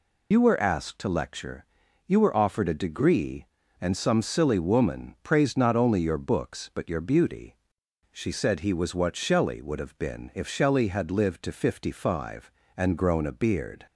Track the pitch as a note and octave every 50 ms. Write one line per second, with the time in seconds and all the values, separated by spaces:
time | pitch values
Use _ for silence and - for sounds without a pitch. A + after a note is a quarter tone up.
0 | _ _ _ _ _ _ G3+ A#3 A#3+ A#3 G3 - G#2 G2 E2+ C#2+ - - - -
1 | - G#2+ F2 E2 C2+ - - - - C2 B1+ B1+ - _ _ _ _ _ _ _
2 | _ - F#3 G#3+ G#3+ F#3 - G#2+ G#2 G2 - - G2+ E2+ E2 D2+ - E2 D2+ -
3 | C3+ E3+ F3 G#2+ D2 C2 C2 C#2+ - _ _ _ _ _ _ _ F#2 F2+ F#2+ -
4 | - C3 A2+ A2+ G#2+ - - E3+ E3 C#3 A2+ F#2 D#2+ F2 G#2+ B2+ B2 F2 C2+ B1+
5 | B1 B1+ - _ _ - D#3+ D3+ D3 B2 - C3+ B2 A#2 A2+ A#2 A#2+ B2 A2 F#2
6 | E2 D#2+ D#2+ D2 C#2 - - D2+ B1 _ - - - - _ - - - E2 D#2+
7 | E2 F2+ C#3 E3+ E3 - B1+ A1+ A#1+ A#1 _ _ _ _ _ _ _ _ _ _
8 | _ _ _ - - F#2 E2 - - A2+ - E2+ - G2+ F#2 E2 F2 E2 - F2+
9 | F2 F2 - - - - F3+ F3+ C3+ D2+ A#1+ A1+ B1+ D2 D2+ C#2+ D2 C2+ _ _
10 | D#2 C#2 A#1+ A#1+ B1 B1 _ G2 F2 - - - D3+ C#3 C#3 C3+ A#2+ G2 F2+ G#2
11 | F2+ D#2+ F#2 G#2 G#2 F#2+ E2+ - - F#2 - - - B2 - - - F2 - -
12 | - A2+ F#2 D2 B1 A1 A1 A1 - - _ _ _ _ _ - F#2 F#2+ F2 D#2
13 | F#2 F2+ E2 D#2+ D#2 D2 B1+ _ A#2 A2+ G2+ D#2+ B1+ G#1 G1+ - - _ _